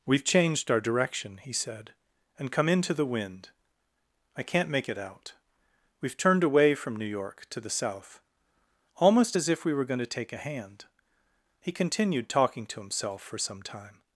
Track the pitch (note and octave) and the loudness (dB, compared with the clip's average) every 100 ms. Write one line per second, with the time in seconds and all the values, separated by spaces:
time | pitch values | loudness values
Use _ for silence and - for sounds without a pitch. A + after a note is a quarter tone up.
0 | - C#3 - F#3 E3+ D3+ - A2+ A2 B2 | 2 0 4 4 4 0 0 0 2 0
1 | B2+ - G#2 G2 C3+ A#2 - A2 A2 _ | 0 -4 -10 -14 -8 -8 -8 -12 -18 _
2 | _ _ _ - C3+ - D#3 F#3 F3 D3+ | _ _ _ -10 -4 0 2 2 0 -2
3 | C#3 A#2+ G2 F#2 F#2 _ _ _ _ _ | -2 -2 -6 -12 -20 _ _ _ _ _
4 | _ _ _ - - F3 E3+ C#3 B2 G2+ | _ _ _ -14 -2 -2 0 -4 -4 -8
5 | G2 F#2+ - _ _ _ _ _ _ _ | -10 -14 -20 _ _ _ _ _ _ _
6 | C3 - F#3+ F#3 E3+ C#3+ D3 C#3+ - A2 | -10 0 4 4 6 8 6 4 -4 -8
7 | G#2+ G#2 G2 - - - G#2+ - A#2 G2 | -6 -6 -8 -12 -14 -12 -6 -4 -4 -8
8 | - - _ _ _ _ _ _ _ - | -16 -20 _ _ _ _ _ _ _ 4
9 | F3+ A3+ A#3 F#3 D3+ D#3+ E3 C#3+ C3 B2 | 6 6 4 2 0 0 0 0 0 -2
10 | A#2+ - A2+ A2 C#3+ C#3+ G2 G2+ - _ | -4 -6 -8 -8 -8 -8 -10 -18 -20 _
11 | _ _ _ _ _ _ - F3 F3 - | _ _ _ _ _ _ -10 -2 -2 0
12 | G#3 C#3+ A2+ C#3 C3 B2 G#2+ - G2 - | 0 0 0 2 2 0 -12 -12 -8 -6
13 | A2 G2 - G#2+ - G2 F#2 G#2 G2+ G#2+ | -6 -8 -12 -10 -8 -10 -14 -16 -18 _
14 | _ | _